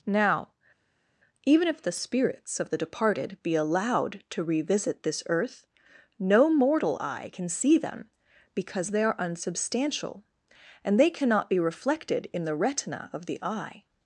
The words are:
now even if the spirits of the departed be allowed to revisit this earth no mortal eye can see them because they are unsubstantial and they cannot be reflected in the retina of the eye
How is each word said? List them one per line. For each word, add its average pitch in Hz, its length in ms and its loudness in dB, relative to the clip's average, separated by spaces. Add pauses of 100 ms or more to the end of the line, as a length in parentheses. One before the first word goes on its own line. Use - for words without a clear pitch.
now 196 440 0 (960)
even 320 220 6
if 311 140 -4
the 175 100 -2
spirits - 680 -4
of 170 100 -6
the 156 80 -4
departed 185 680 -2
be 165 120 0
allowed 165 720 0
to 180 140 -4
revisit 160 600 0
this 156 240 -4
earth 170 380 -2 (520)
no 220 360 6
mortal 269 460 4
eye 131 320 -8
can 180 180 -8
see 302 280 4
them - 320 -4 (460)
because 190 360 -4
they 208 120 2
are 220 160 2
unsubstantial 185 1040 -4 (600)
and 202 160 4
they 320 120 8
cannot 233 380 0
be 185 100 2
reflected - 760 -2
in 175 120 -4
the 156 100 -2
retina 175 580 -4
of 165 120 -10
the 156 180 -8
eye 214 400 -8 (240)